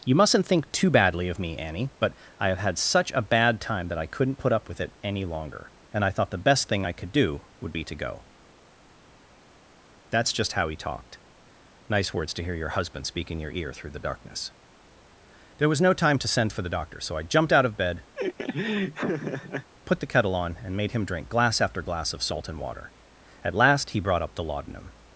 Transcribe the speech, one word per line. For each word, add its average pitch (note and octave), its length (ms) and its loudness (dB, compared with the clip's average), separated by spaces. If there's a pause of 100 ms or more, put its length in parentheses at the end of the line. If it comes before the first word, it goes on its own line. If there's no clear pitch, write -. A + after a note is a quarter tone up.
You B2+ 120 4
mustn't G3+ 300 6
think E3+ 260 2
too - 180 2
badly F#2 400 4
of F2 100 -4
me, E2+ 180 -4
Annie, E2 420 -6
but G#2+ 140 2 (260)
I G#2 80 2
have F#2+ 100 2
had F#2+ 220 0
such - 320 2
a C3 100 0
bad A2+ 400 4
time F#2 280 -4
that E2+ 100 -2
I D#2+ 80 -4
couldn't C3 320 -2
put - 140 2
up A2 140 -2
with - 140 -8
it - 220 -6
any G2+ 220 -2
longer, D#2 460 -8 (220)
and G#2 100 0
I G2 60 2
thought G2+ 220 0
the G2 60 -6
best C3+ 300 4
thing G2 180 0
I F2+ 100 -2
could - 180 -8
do F2 320 2 (160)
would D#2+ 140 -8
be D#2 140 -6
to D#2+ 100 -10
go.' C#2 280 -8 (1900)
That's A#2 240 2
just - 200 0
how F2 160 2
he D#2+ 80 -4
talked - 420 -10 (680)
nice G2+ 240 2
words E2 200 -2
to F2+ 100 -6
hear F2+ 120 -4
your D#2+ 160 -4
husband E2 360 -4
speak E2+ 240 -6
in E2 80 -4
your D2+ 140 -6
ear D#2 200 -4
through D2 200 -12
the C#2 60 -10
darkness! - 520 -8 (1080)
There D3 100 4
was D3+ 120 2
no F#3 120 6
time D3 260 4
to - 80 -2
send A2 260 2
for - 80 -4
the F2 80 -4
doctor, E2 300 -6
so - 180 -6
I D#2+ 60 -4
jumped D#3 300 2
out C#3 120 8
of G#2+ 120 -2
bed, F2+ 260 0 (1800)
put - 160 0
the C#3+ 80 -6
kettle G#2+ 280 2
on, F2 280 -2
and F#2+ 140 -6
made G#2 160 -2
him A2+ 100 0
drink F2 240 -6
glass A#2 320 2
after F#2+ 220 0
glass E2 320 -4
of D2 100 -8
salt D#2 240 -6
and D#2 120 -8
water. B1+ 340 -10 (500)
At F#2+ 100 -2
last C3+ 360 4
he A2 100 0
brought F2 220 2
up D#2+ 140 -6
the F2 80 -4
laudanum." C#2+ 500 -8 (220)